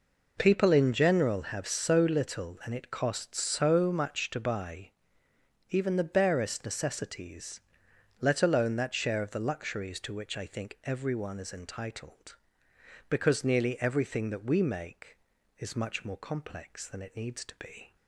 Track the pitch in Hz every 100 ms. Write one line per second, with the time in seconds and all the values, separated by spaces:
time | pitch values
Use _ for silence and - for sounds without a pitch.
0 | _ _ _ - 196 196 196 151 135 120
1 | 156 185 131 101 85 104 92 - - 165
2 | 165 151 127 - 87 87 - 123 - -
3 | 123 - - - - - 147 170 180 175
4 | 143 - - 123 117 110 87 82 98 _
5 | _ _ _ _ _ _ _ 185 190 185
6 | 165 196 196 147 110 - 113 - 151 -
7 | - - 90 87 - - _ _ _ _
8 | _ _ 131 143 175 139 117 113 127 -
9 | - 110 104 110 117 147 - 107 95 90
10 | - 104 104 107 95 - 101 - - 127
11 | 135 120 101 98 92 90 90 - 113 -
12 | - _ - - _ _ _ _ - -
13 | _ 143 - 139 131 127 120 123 123 139
14 | 131 120 110 104 110 175 170 92 85 -
15 | - _ _ _ _ _ 113 117 113 -
16 | 107 95 - 151 147 87 - - - 98
17 | 95 113 117 120 - - - - - _